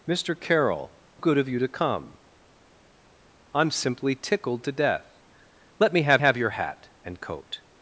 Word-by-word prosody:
"Mister 175 +1 -1
Carroll 165 -1 +1 0.2
good 155 -4 +2
of 135 -1 +2
you 125 -1 -3
to 130 - +1
come. - - -3 1.4
I'm 155 +2 +3
simply 135 0 -1
tickled 125 - -3
to 140 - -3
death. 145 +1 0 0.7
Let 215 -2 +5
me 175 -2 +4
have 145 -1 +6
have 135 -2 +5
your 120 -3 0
hat - - -7
and 90 0 -12
coat. - - -10
140 Hz, 155 wpm, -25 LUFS, 130-165 Hz, 1.4 s, have